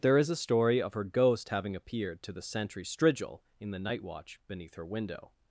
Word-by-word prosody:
There 130 Hz, +1 st, +7 dB
is 150 Hz, +3 st, +4 dB
a -, -, +1 dB
story 120 Hz, -4 st, +4 dB
of -, -, -5 dB
her 105 Hz, -, -2 dB
ghost 120 Hz, +4 st, +3 dB
having 100 Hz, -1 st, -3 dB
appeared 95 Hz, -3 st, -6 dB
to -, -, -9 dB
the 90 Hz, -1 st, -12 dB
sentry 105 Hz, -2 st, -5 dB
strigil 155 Hz, -, +1 dB, 0.2 s
in 105 Hz, -, -8 dB
the 100 Hz, -, -6 dB
night 105 Hz, +6 st, -4 dB
watch -, -, -12 dB
beneath 90 Hz, -4 st, -11 dB
her 85 Hz, -, -11 dB
window. 105 Hz, -2 st, -7 dB
105 Hz, 220 wpm, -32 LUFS, 95-120 Hz, 0.2 s, There